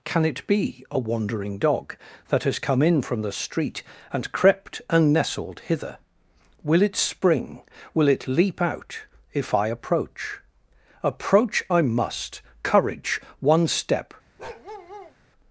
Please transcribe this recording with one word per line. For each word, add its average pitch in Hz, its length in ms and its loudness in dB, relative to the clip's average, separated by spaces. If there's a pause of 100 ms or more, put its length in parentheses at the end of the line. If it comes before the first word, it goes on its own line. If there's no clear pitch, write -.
Can 160 220 0
it 156 220 -4
be 202 440 0
a 143 80 0
wandering 107 580 -4
dog 110 380 -2 (340)
that 139 140 0
has 131 160 -2
come 131 220 0
in 160 200 4
from 113 200 -4
the 107 100 -4
street - 520 -6 (280)
and 127 200 -4
crept - 580 2
and 160 240 6
nestled 95 480 -2
hither? - 360 -4 (680)
Will 160 180 2
it 202 140 0
spring, - 680 0 (320)
will 156 140 4
it 139 200 2
leap 170 340 0
out 131 420 -4 (300)
if - 200 -2
I 104 140 2
approach? - 720 -4 (640)
Approach - 640 2
I 175 120 4
must. 117 600 -2 (220)
Courage! 113 580 0 (180)
One 160 280 4
step! - 460 -2 (1400)